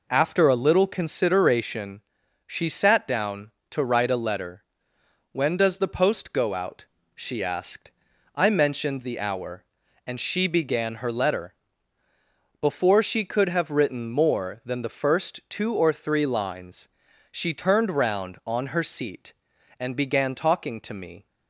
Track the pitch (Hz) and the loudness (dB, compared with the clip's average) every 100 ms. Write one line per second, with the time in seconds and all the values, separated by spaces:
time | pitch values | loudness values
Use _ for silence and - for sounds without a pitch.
0 | _ 127 160 - 151 123 139 170 190 190 | _ 2 2 4 4 6 4 4 2 -2
1 | 165 - 175 190 165 120 - 110 101 101 | -4 0 2 4 4 4 0 -6 -8 -10
2 | _ _ _ _ _ - 165 - 202 220 | _ _ _ _ _ -6 -2 2 4 4
3 | - 117 104 101 104 _ _ - 127 120 | 0 -2 -2 -6 -12 _ _ -4 2 2
4 | 123 123 113 101 90 90 _ _ _ _ | 4 0 0 -4 -6 -12 _ _ _ _
5 | _ _ _ 131 143 175 196 - 190 - | _ _ _ -2 0 4 2 2 -2 2
6 | 185 220 - 135 113 92 90 - - _ | 2 2 -2 -2 0 -2 -6 -12 -20 _
7 | _ - - 120 92 87 - - - _ | _ -14 -8 -4 -2 -4 -6 -14 -18 _
8 | _ _ _ - 196 196 147 143 147 139 | _ _ _ 0 2 4 2 0 -4 -4
9 | 123 117 104 95 87 90 _ _ _ _ | -6 -4 -4 -4 -8 -12 _ _ _ _
10 | - 123 - 180 185 170 135 120 113 113 | -10 -6 -2 0 0 0 0 -2 -2 -4
11 | 120 117 139 110 87 _ _ _ _ _ | -6 0 0 -2 -8 _ _ _ _ _
12 | _ _ _ _ _ _ 147 - 180 208 | _ _ _ _ _ _ -2 2 4 4
13 | 214 226 196 208 185 175 156 147 143 123 | 4 -2 -2 0 2 0 0 2 2 0
14 | 117 127 160 113 92 107 117 123 113 - | -4 2 2 2 -4 -10 -6 -6 -6 -4
15 | 143 175 - - _ - 214 226 160 143 | 0 0 -2 -8 _ -4 -2 2 0 0
16 | - 151 147 117 98 92 90 - - _ | -2 0 0 -2 -4 -8 -12 -14 -14 _
17 | _ _ _ - 175 151 190 208 226 143 | _ _ _ -4 -4 -2 2 2 2 0
18 | 120 101 92 92 - 117 135 165 160 - | 0 0 -6 -10 -4 -4 -2 -2 -2 -4
19 | 117 90 - _ _ _ _ _ 127 127 | -6 -10 -18 _ _ _ _ _ -6 -4
20 | 139 139 135 131 156 180 147 113 - 104 | 0 0 0 0 0 0 -2 -8 -10 -12
21 | 87 90 _ _ | -12 -16 _ _